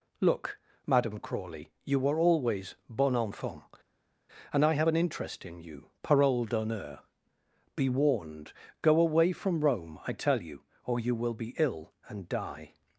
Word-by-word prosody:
Look, - - +1 0.3
Madame 115 -4 +2
Crawley, - - -7
you 140 -1 +1
were 140 +4 +1
always 125 - +2 0.2
bon 130 +2 +1
enfant, 115 -4 -3 0.9
and 145 +1 +3
I 155 - +5
have 155 +1 +2
an 165 0 +3
interest 165 0 -2
in 85 -1 -11
you, 80 -3 -14
parole 140 -4 +4
d'honneur. 110 -1 -4 0.8
Be 135 - +1
warned. 110 - 0 0.3
Go 155 +1 +6
away 165 +1 +4
from 175 -4 -2
Rome, 90 - 0
I - - -2
tell - - +1
you 75 -4 -12 0.2
or 120 -1 -1
you 120 +1 0
will 120 +1 -2
be 115 +1 -8
ill 105 - -1
and 100 -4 -10
die." - - -6
125 Hz, 150 wpm, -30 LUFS, 105-150 Hz, 0.9 s, Go